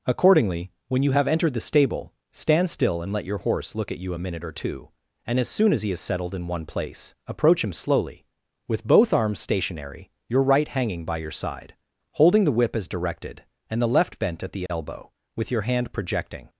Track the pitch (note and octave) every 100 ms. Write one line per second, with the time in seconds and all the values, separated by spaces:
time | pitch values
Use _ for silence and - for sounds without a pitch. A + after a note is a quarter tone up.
0 | - B2 F#3+ F3 G#2+ E2+ F2 _ _ C3
1 | C#3 C#3 C3+ D#3+ E3 B2 - D3+ C3+ D2
2 | - _ _ - - D#3 F#3 - A#2 E2+
3 | F2 G2+ E2+ G2+ B2 F2+ - G#2+ G#2 F2+
4 | F#2 E2+ F2+ E2+ E2+ D2+ - C2+ B1+ _
5 | _ _ - B2 B2+ - G#3+ C3 G#2 F2+
6 | - F2+ F2+ F#2 E2+ F2 D#2+ - D2+ -
7 | - _ - A2 D3+ F3 G#2+ - - C3+
8 | D#2+ C#2 _ _ _ _ - A2+ A2 D#3+
9 | A#3 C#3+ G#2+ G#2 - G2+ - E2 C#2+ C#2+
10 | F2+ _ _ B2 C3+ C3+ D3+ C3+ A#2+ F2
11 | E2 E2 D#2 - F2 C#2 - _ _ _
12 | _ - D#3+ G#3 F3+ A2+ A#2 A2+ F#2+ F2+
13 | F2 - - - _ _ _ A2+ A#2 C3+
14 | F3+ - F#2+ F2 F#2+ G2 F2+ E2+ D#2 -
15 | - _ _ - A2+ A#2 G#2 B2 B2 -
16 | F#2 F#2 - C#2 A#1+